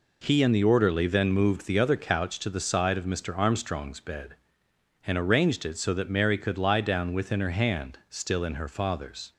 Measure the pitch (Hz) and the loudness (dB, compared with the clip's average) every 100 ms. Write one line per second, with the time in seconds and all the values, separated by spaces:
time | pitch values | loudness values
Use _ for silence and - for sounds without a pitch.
0 | _ _ - 143 131 107 104 120 101 82 | _ _ 0 2 4 4 6 6 4 2
1 | 87 98 98 95 101 95 - 95 131 143 | 2 2 2 4 2 0 -2 0 2 0
2 | - 85 92 - 107 95 - 95 92 95 | 0 -2 -2 -6 -6 -6 -2 0 0 0
3 | 90 87 - 87 104 113 - 76 71 73 | -2 -4 -6 -2 0 0 -2 -6 -8 -12
4 | - 76 67 - _ _ _ _ _ _ | -10 -10 -12 -20 _ _ _ _ _ _
5 | - 90 90 120 175 123 - 80 - 92 | -4 -2 2 4 4 0 -4 -4 -2 -2
6 | 87 98 107 101 - 95 95 107 104 90 | 0 2 2 0 -2 0 2 2 0 -2
7 | 90 90 95 101 95 87 120 87 65 - | 0 -4 -2 -2 -2 0 0 0 -6 -14
8 | _ - - 90 85 71 78 - 98 85 | _ -12 -4 -2 -2 -4 -8 -4 -4 -4
9 | 67 - - | -8 -14 -18